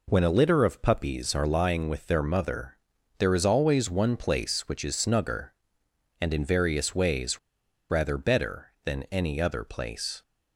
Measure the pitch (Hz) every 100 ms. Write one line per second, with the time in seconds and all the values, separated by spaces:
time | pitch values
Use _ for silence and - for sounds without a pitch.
0 | - 98 85 92 160 165 104 - 123 110
1 | 71 64 62 71 76 78 90 85 80 76
2 | - 85 73 92 73 60 62 _ _ _
3 | _ _ 95 92 98 120 151 139 98 87
4 | 113 120 - 67 53 - - 69 73 -
5 | - 113 76 58 - _ _ _ _ _
6 | _ _ 85 76 71 90 87 76 - 92
7 | 90 67 64 - _ _ _ _ _ 80
8 | 73 69 87 123 58 - - _ - 69
9 | - 95 85 73 85 60 55 - 58 55
10 | - - _ _ _